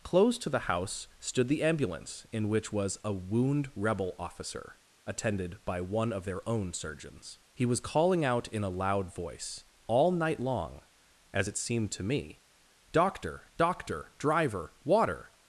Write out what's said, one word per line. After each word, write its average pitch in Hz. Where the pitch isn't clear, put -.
Close 226
to -
the 131
house -
stood -
the 143
ambulance 127
in 107
which 107
was 98
a 104
wound 123
Rebel 101
officer, -
attended 98
by 90
one 110
of 95
their 95
own 104
surgeons. -
He 123
was 120
calling 170
out 123
in 107
a 98
loud 95
voice, -
all 139
night 160
long, 95
as 98
it 104
seemed 113
to -
me, 95
"Doctor! 151
Doctor! 165
Driver! 139
Water!" 131